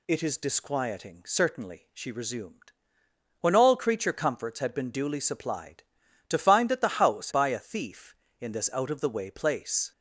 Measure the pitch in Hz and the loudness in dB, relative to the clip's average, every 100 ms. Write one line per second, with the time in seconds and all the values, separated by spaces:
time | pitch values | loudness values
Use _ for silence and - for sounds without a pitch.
0 | - 160 160 - 143 - - 143 123 98 | 0 0 0 -2 -4 -4 -2 -2 -2 -6
1 | 104 87 - - 170 - 98 85 _ - | -12 -18 -6 0 0 0 -12 -14 _ -12
2 | 139 113 113 120 90 - - _ _ _ | -10 -8 -8 -8 -10 -16 -20 _ _ _
3 | _ _ _ _ 170 196 254 247 226 226 | _ _ _ _ 4 6 6 6 0 0
4 | 185 - 156 120 117 - 127 139 127 131 | -2 -2 -2 -2 -8 -4 -4 -4 -4 -4
5 | 143 147 - 143 127 95 78 - _ _ | -4 -4 -4 -6 -6 -6 -8 -20 _ _
6 | _ _ _ 160 - 208 233 254 220 - | _ _ _ 2 6 6 4 0 -2 4
7 | 170 104 - 139 139 113 - 220 117 - | 4 2 -2 2 2 0 -6 -8 -8 -12
8 | - _ _ _ 117 110 - 127 131 147 | -20 _ _ _ -8 -4 -2 -2 -4 -2
9 | 143 110 98 - 151 123 - - - _ | -2 -2 -6 -2 -2 -2 -4 -4 -4 _